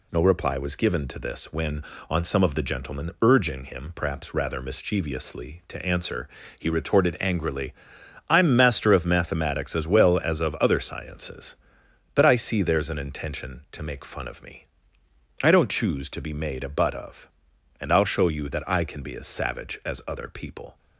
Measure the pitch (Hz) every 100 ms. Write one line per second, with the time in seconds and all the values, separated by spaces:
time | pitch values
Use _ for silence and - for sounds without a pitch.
0 | _ 82 90 87 71 67 71 - 110 87
1 | 69 - 60 - - - 80 76 - -
2 | - 82 85 101 90 73 71 64 64 71
3 | 80 - 113 131 85 65 64 65 73 -
4 | 73 65 - 76 69 69 64 - - 101
5 | 78 64 - - 64 80 - - 90 90
6 | - 62 - - - - 80 80 - 101
7 | 87 - 95 87 80 69 65 - - -
8 | - - _ 165 175 123 127 117 110 95
9 | 85 87 85 82 78 71 67 82 78 107
10 | 92 90 80 78 80 76 120 87 - -
11 | - - - 50 - - _ _ _ _
12 | _ - 147 123 - 110 82 80 78 76
13 | 69 - 78 71 65 64 _ - 78 69
14 | - 73 62 - - - _ _ _ _
15 | _ _ _ _ 143 185 120 - 101 69
16 | 69 - 73 73 78 65 67 69 80 64
17 | - - - _ _ _ _ _ 71 87
18 | 101 - 90 76 71 76 - 92 82 71
19 | 67 60 - - 62 62 - - 76 69
20 | - 76 57 - 73 - - _ _